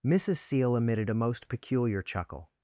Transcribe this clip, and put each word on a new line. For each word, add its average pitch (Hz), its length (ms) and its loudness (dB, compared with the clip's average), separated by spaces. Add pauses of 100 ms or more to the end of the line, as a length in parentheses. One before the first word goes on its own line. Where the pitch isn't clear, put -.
Missus 175 380 2
Seal 127 340 2
emitted 113 360 0
a 110 40 0
most 117 360 -2
peculiar 120 520 0
chuckle. 80 500 -8 (120)